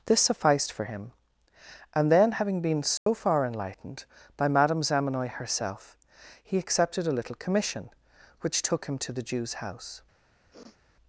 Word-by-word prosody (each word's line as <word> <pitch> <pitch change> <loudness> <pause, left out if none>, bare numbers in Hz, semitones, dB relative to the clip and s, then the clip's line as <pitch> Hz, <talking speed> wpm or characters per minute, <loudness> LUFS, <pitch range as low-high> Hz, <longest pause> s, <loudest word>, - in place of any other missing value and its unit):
This 225 0 +6
sufficed 150 - +4
for 110 - -6
him; 105 +3 -11 0.8
and 150 0 +2
then 205 +7 +7
having 200 -5 -1
been 160 -3 0
so 210 +9 +2
far 160 - +1
enlightened 100 -6 -9 0.3
by 145 - +1
Madame 145 +3 +4
Zamenoy 140 -3 0
herself - - -5 0.5
he 190 - -2
accepted 175 -1 +1
a - - +2
little 120 -2 -4
commission, 200 - -2 0.5
which - - +1
took 170 - -1
him 140 -2 -4
to 130 - -5
the 130 0 -6
Jew's 115 0 -5
house. - - -11
145 Hz, 145 wpm, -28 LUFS, 125-175 Hz, 0.8 s, then